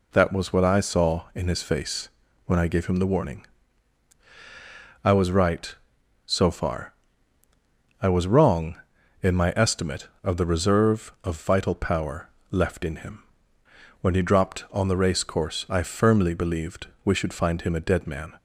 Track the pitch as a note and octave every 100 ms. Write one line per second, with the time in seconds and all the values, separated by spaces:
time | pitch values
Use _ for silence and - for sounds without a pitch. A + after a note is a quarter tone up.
0 | _ G#2 F2+ F#2+ F2+ F#2 F2+ G2 - -
1 | E2 E2 - - F2+ E2+ - - - -
2 | - _ _ _ - F2 E2+ F2 - F#2
3 | F#2+ F#2 C#2+ - - _ _ _ _ _
4 | _ _ _ - - - - - - _
5 | G#2 G2+ F2+ F#2+ F2 E2+ - - _ _
6 | _ _ - - F2 - D2+ - - _
7 | _ _ _ _ _ _ _ _ _ _
8 | G2 F2+ F2 B2 D3+ E2+ D#2+ - _ _
9 | _ _ F#2+ F2+ F2 - A2+ - D#2+ C2+
10 | - _ F#2+ F2+ E2+ E2 G2 G2+ A2 A2
11 | - _ F#2+ D#2+ - F#2+ F#2+ F2 - E2
12 | D2+ D#2 - _ _ F#2+ E2 - E2 D#2
13 | - G#2+ _ _ _ _ _ - - _
14 | F#2+ F2+ F2+ G2 F#2+ - - - G2 F2+
15 | F#2 F2 - - D#2 - - F#2 E2 -
16 | A2+ G#2+ F2 E2+ F2 E2 E2 - - _
17 | - F#2+ F#2 - E2+ E2+ - E2 D#2+ F2+
18 | - C#2+ D#2+ -